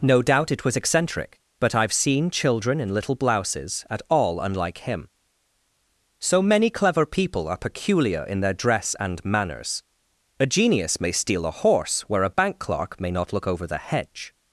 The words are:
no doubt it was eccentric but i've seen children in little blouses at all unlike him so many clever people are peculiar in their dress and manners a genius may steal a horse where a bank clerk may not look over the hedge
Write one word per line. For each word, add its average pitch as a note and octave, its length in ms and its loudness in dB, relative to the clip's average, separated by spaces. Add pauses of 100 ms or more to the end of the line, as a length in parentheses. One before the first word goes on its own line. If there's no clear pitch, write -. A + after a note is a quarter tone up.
no C3 200 6
doubt C#3 300 4
it - 140 -4
was B2+ 100 0
eccentric - 640 -2 (220)
but A#2+ 140 2
i've A2 180 2
seen D3 380 0
children B2 500 0
in G2+ 100 -2
little G#2+ 240 -2
blouses G2 720 -2
at A2 220 -6
all G2+ 300 2
unlike F#2 400 -4
him G#2 300 -8 (1080)
so F#3 220 2
many G#3+ 300 4
clever E3 340 2
people B2 420 -2
are F2+ 100 -4
peculiar A#2 680 0
in G2 140 -4
their G2 140 0
dress A2 460 0
and F#2 240 -4
manners F#2+ 600 -4 (560)
a C3+ 80 2
genius D#3+ 520 2
may F2 120 -2
steal F2 340 -2
a D#2+ 60 -2
horse - 560 0
where G2 160 2
a F#2+ 80 0
bank F#3+ 300 0
clerk E2+ 420 -6
may F2+ 100 -2
not F2+ 220 -2
look G2+ 120 -2
over F2+ 220 -4
the D#2 100 -4
hedge - 560 -6 (200)